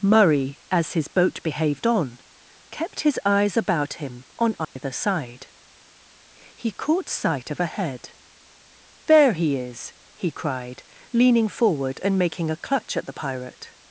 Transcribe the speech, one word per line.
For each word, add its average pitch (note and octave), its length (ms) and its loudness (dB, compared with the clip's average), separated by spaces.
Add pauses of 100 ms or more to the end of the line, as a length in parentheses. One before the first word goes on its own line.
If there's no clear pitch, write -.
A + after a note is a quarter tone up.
Murray, D#3+ 540 4 (140)
as E3+ 220 0
his D#3+ 140 0
boat - 360 0
behaved D3 420 -2
on, E3 360 0 (500)
kept - 300 -8
his D4 220 0
eyes G3+ 320 2
about E3 460 -2
him B2 240 -10 (140)
on - 180 0
either C#3+ 340 -6
side. C3 560 -4 (1080)
He A3+ 160 -6
caught E4 360 -2
sight D3+ 440 -4
of C#3 80 -6
a F3 80 0
head. D3+ 460 -6 (920)
"There D4 280 8
he D3+ 240 2
is," B2 360 -8 (220)
he F3 160 -2
cried, B2+ 500 -6 (320)
leaning A#3 340 4
forward C#3 540 0
and F#3+ 160 2
making E3+ 320 0
a D#3 80 -2
clutch - 400 -4
at - 80 -4
the C3 80 -10
pirate. B2+ 600 -8 (160)